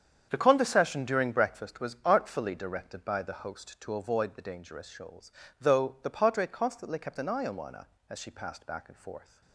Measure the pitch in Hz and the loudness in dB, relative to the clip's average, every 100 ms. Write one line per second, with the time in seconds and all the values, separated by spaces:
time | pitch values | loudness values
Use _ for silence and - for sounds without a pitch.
0 | _ _ _ 139 247 277 254 208 165 147 | _ _ _ 6 8 8 6 4 4 0
1 | 127 131 127 117 107 - 104 - 120 120 | 0 2 2 4 2 0 -14 -8 -8 -2
2 | 170 175 - - 104 87 95 90 - 92 | 4 4 4 -4 -4 -4 -6 -6 -8 -10
3 | - 101 92 92 104 98 - - - 104 | -4 -4 -4 -8 -10 -10 -18 -16 -8 -6
4 | 98 113 104 95 95 90 87 78 - - | -2 0 -2 -6 -12 -12 -12 -14 -14 -16
5 | 82 87 - - - _ 143 135 135 135 | -16 -16 -20 -20 -20 _ 4 4 2 -6
6 | 139 - 220 220 185 - 240 - - 156 | -10 2 2 2 -4 -2 -4 -4 -8 -8
7 | 143 - 143 254 247 95 71 50 - _ | -8 -8 -6 -4 -4 -6 -10 -12 -18 _
8 | _ 101 - - 90 - - 82 - - | _ -12 -12 -10 -12 -10 -10 -10 -10 -18
9 | - 87 - _ _ | -14 -14 -18 _ _